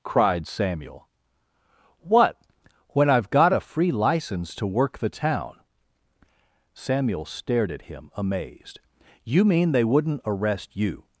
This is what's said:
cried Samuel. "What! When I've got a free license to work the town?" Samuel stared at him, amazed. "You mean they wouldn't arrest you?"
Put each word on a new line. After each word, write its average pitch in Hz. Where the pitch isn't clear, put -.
cried 95
Samuel. 80
"What! 214
When 143
I've 123
got 160
a 110
free 170
license 107
to 107
work 113
the 110
town?" 120
Samuel 120
stared 113
at 71
him, 73
amazed. 95
"You 160
mean 175
they 127
wouldn't 147
arrest 104
you?" 98